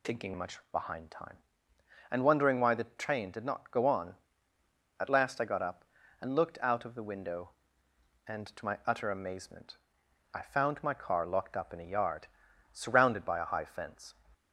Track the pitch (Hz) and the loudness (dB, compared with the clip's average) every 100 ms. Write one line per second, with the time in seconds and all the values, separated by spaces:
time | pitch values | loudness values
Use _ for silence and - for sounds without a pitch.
0 | - 117 101 92 90 - _ 85 - 82 | -6 -6 -6 -8 -8 -10 _ -4 -4 -10
1 | 80 - - - _ _ _ _ _ - | -10 -16 -16 -16 _ _ _ _ _ -20
2 | - 123 131 151 143 127 120 117 113 - | -4 4 6 8 6 6 4 2 -2 -6
3 | - 139 95 110 123 - - 123 131 117 | -2 -2 -2 -6 -6 -6 -2 2 4 2
4 | 87 85 _ _ _ _ _ _ _ _ | -2 -14 _ _ _ _ _ _ _ _
5 | - 135 131 - 110 98 90 - _ _ | 2 4 2 0 -2 0 -2 -6 _ _
6 | - _ 127 139 165 - 127 120 117 120 | -20 _ 0 2 2 0 0 0 -2 -10
7 | 107 98 95 87 90 _ _ _ _ _ | -8 -6 -6 -6 -8 _ _ _ _ _
8 | _ _ - 107 104 - 104 101 - 117 | _ _ -10 -8 -8 -6 -2 0 0 0
9 | 107 98 95 92 - - - - _ _ | -2 -4 -6 -8 -12 -18 -20 -20 _ _
10 | _ _ _ - - 143 143 147 147 135 | _ _ _ -12 -4 0 0 0 -4 -4
11 | - 87 85 95 - 98 - 85 85 101 | 0 0 2 -2 -2 -8 -6 -10 -6 -2
12 | 92 78 - _ _ _ _ - - 127 | -2 -4 -12 _ _ _ _ -10 4 8
13 | 127 104 90 85 82 80 76 - 76 - | 8 4 -2 -2 0 -2 -4 -8 -10 -10
14 | - _ _ _ _ | -20 _ _ _ _